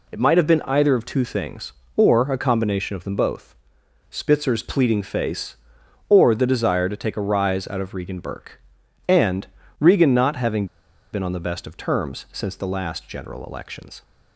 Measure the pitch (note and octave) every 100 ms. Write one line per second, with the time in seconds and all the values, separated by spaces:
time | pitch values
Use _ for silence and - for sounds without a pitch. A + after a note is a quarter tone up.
0 | _ G#2 B2+ F3 D3+ D#3+ - C#3 D3 B2+
1 | - C3+ B2 G2+ D2+ G1+ - - _ -
2 | G#3 A#2 C3+ C3+ C3+ A2+ G#2+ G2 - F#2+
3 | G2 G2+ G#2 A#1 - _ _ _ _ _
4 | _ - - D3 C3+ A2+ - C#3 B2 G#2
5 | G2+ G2+ D#2 F2 - - _ - _ _
6 | _ G3+ C3+ A2 B2+ B2+ A2 F2+ F#2 G2+
7 | A2 G#2 G2+ G2+ G2 F#2+ - G2 F#2+ F#2+
8 | F2+ F2+ D2+ - - - _ _ _ _
9 | - F3+ G#2 F#2 - - - _ D#3 G3
10 | D#3 B2 C3 D3 A#2+ G#2+ G2 _ _ _
11 | _ G2+ F#2 F2+ F2 F2 F#2 - - B2+
12 | D2+ C2 - - G2+ - F#2+ F#2+ F2+ E2
13 | - C2+ - B1+ - - - - - -
14 | _ _ _